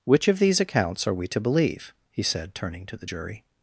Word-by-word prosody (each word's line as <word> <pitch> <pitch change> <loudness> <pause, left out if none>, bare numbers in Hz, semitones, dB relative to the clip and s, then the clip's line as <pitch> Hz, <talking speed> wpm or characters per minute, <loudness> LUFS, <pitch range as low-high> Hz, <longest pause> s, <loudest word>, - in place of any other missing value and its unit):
"Which 140 - +5
of 200 -1 +4
these 195 -1 +5
accounts 115 - 0
are 105 - +1
we 90 -1 -5
to - - -2
believe?" 135 +7 0 0.2
he - - -5
said, 90 +4 -2
turning 95 -1 -8
to 110 - -11
the - - -16
jury. 90 +5 -9
110 Hz, 230 wpm, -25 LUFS, -, 0.2 s, Which